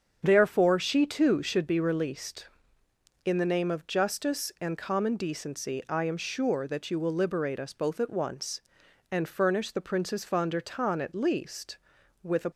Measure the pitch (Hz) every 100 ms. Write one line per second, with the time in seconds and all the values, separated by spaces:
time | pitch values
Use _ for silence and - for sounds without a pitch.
0 | _ _ 170 202 208 - 180 180 - 285
1 | 285 - 302 165 - 196 160 165 165 160
2 | 156 139 - - - _ _ _ _ _
3 | _ _ - 180 175 175 175 165 - 185
4 | 202 - 285 277 - _ 175 165 - 196
5 | 214 226 175 151 151 139 - 131 - 160
6 | 165 170 - - 262 147 135 147 - 170
7 | 165 160 185 175 147 131 135 - 151 156
8 | 240 196 135 127 - - _ _ - _
9 | _ 180 160 - 190 190 220 190 - 185
10 | 180 202 - 180 170 165 - - 240 165
11 | 143 185 311 196 - - - - _ _
12 | _ _ 175 170 175